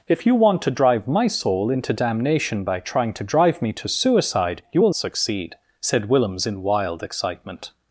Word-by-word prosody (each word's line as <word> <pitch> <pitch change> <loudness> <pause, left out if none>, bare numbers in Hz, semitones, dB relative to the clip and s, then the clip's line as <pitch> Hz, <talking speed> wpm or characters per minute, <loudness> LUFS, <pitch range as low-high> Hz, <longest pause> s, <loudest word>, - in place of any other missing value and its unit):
"If 170 +7 0
you 245 +1 +5
want 215 -7 +4
to 135 - 0
drive 125 -3 +2
my 205 - +2
soul 100 - -1
into 130 -1 -1
damnation 115 0 -1
by 95 -1 -3
trying 115 +4 -2
to - - -9
drive 160 +9 +2
me 115 -2 -1
to - - -9
suicide 190 - +1
you - - +4
will - - +5
succeed," 95 -6 -3 0.2
said 105 - 0
Willems 115 -9 +1
in 100 -4 -6
wild 100 -4 -2
excitement. - - -7
120 Hz, 180 wpm, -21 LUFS, 100-155 Hz, 0.2 s, you